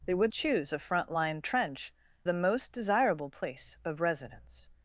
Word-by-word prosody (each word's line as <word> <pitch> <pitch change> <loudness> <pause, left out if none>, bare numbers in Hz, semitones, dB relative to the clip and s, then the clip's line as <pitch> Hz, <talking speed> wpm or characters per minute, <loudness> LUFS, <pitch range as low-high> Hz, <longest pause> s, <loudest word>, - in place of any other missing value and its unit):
They 180 - +1
would 220 +5 +3
choose 190 - +1
a 150 - -1
front 175 +1 -1
line 160 -1 0
trench 200 - -1 0.3
the 175 - +2
most 185 +8 +1
desirable 205 - +3
place 135 -1 -4
of 165 -1 -5
residence. 125 - -2
170 Hz, 160 wpm, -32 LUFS, 150-205 Hz, 0.3 s, would